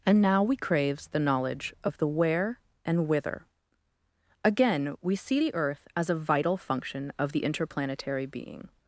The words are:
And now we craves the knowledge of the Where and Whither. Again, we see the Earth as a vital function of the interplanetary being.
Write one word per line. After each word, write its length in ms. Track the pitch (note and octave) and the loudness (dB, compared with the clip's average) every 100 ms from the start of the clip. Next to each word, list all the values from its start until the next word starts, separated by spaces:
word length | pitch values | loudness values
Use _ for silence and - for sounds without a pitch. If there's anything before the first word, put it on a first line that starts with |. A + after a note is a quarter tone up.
And 160 | - G#3 | 6 6
now 220 | G3 G3 | 6 4
we 120 | G#3+ | 2
craves 520 | C4+ - D#3+ C#3+ C#3+ - | 0 0 0 0 -4 -4
the 120 | D#3 | 0
knowledge 540 | C#3+ C3+ C3 C3+ - - | 2 2 0 -4 -8 -4
of 140 | D3+ - | -6 -2
the 100 | D3 | -2
Where 520 | D3+ E3 E3 G#3 B3 _ _ | 2 2 2 -2 -6 _ _
and 240 | - E3+ D#3 | -2 0 2
Whither. 380 | D3+ - - _ _ _ _ _ _ _ _ _ _ | 0 -2 -10 _ _ _ _ _ _ _ _ _ _
Again, 520 | A3 G#3 B3 D#3 C#3+ - | 0 4 2 2 -2 -4
we 140 | F3 | -4
see 240 | G3 - C4+ | -4 -2 0
the 160 | D#4 | 0
Earth 340 | E3+ C#3+ C#3+ - - | 0 -2 -4 -8 -4
as 120 | E3 | -2
a 60 | |
vital 420 | E3 D#3 D3 D3+ F#3 | -2 2 2 2 -2
function 560 | - C3 - C#3 C#3 - | -2 -4 -4 -8 -8 -4
of 140 | C#3+ | -2
the 100 | D3 | 0
interplanetary 840 | C#3 D3+ D#3+ - C3+ C3+ - C3+ | -2 -2 -4 -4 -4 -6 -6 -6
being. 440 | C3+ A#2+ - - - _ | -6 -10 -12 -16 -18 _